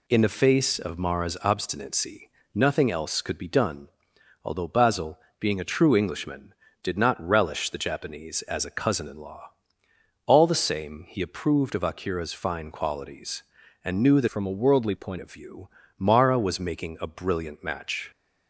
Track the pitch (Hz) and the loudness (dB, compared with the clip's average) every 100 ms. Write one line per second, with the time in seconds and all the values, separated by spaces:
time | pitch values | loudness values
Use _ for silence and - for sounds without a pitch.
0 | _ 117 107 - 135 135 127 - 85 82 | _ 4 4 4 4 4 0 -4 -6 -4
1 | 90 87 85 87 101 104 - 73 69 - | -2 0 -2 -2 0 0 -2 -10 -6 -6
2 | - - - _ _ 101 135 143 131 85 | -6 -10 -20 _ _ 2 2 4 0 0
3 | 76 - - 87 85 139 101 71 71 _ | -4 -6 -6 -8 0 2 0 -4 -16 _
4 | _ _ _ _ - 87 82 120 120 98 | _ _ _ _ -8 -6 -2 4 4 2
5 | 80 80 _ _ 107 98 87 - 165 107 | -6 -10 _ _ -2 -2 -4 2 4 6
6 | 101 73 73 69 73 _ _ _ - 85 | 2 -4 -10 -14 -18 _ _ _ -6 0
7 | 120 - 85 107 87 71 - - - 76 | 0 0 2 4 4 -2 -6 -4 -4 -6
8 | 85 76 80 - - 82 - - 113 101 | -8 -12 -10 -10 -6 -6 -6 -2 -2 -2
9 | 76 71 73 - - _ _ _ _ _ | -6 -12 -16 -16 -20 _ _ _ _ _
10 | _ _ - 139 165 160 - 78 76 76 | _ _ 4 6 6 2 -2 -4 -6 -12
11 | 87 - 87 - 151 147 135 101 87 - | -10 -6 -6 -2 2 2 2 0 -2 -4
12 | 98 90 82 - 95 85 78 - 78 73 | -6 -4 -4 -4 -4 -4 -8 -4 -4 -4
13 | 71 69 - - _ _ - _ 90 92 | -8 -12 -12 -12 _ _ -20 _ -6 2
14 | 131 143 117 104 98 95 127 135 110 95 | 4 4 2 -2 -4 0 2 4 2 -4
15 | - 90 - - 76 87 92 _ _ _ | -6 -10 -10 -16 -16 -16 -18 _ _ _
16 | 98 113 131 127 98 85 90 80 85 80 | 6 6 6 4 0 -2 -4 -4 -8 -8
17 | 82 80 92 85 80 73 85 71 - - | -10 -4 0 0 -2 -8 -8 -8 -6 -8
18 | - _ _ _ | -8 _ _ _